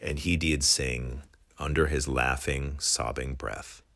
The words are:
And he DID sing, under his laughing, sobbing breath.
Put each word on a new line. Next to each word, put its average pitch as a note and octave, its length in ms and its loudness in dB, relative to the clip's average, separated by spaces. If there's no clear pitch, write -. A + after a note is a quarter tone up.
And D2 160 -2
he F2 180 2
DID D#2 300 2
sing, B1+ 600 0
under D2+ 280 4
his D2 200 0
laughing, C2+ 720 0
sobbing B1+ 540 -2
breath. - 480 -8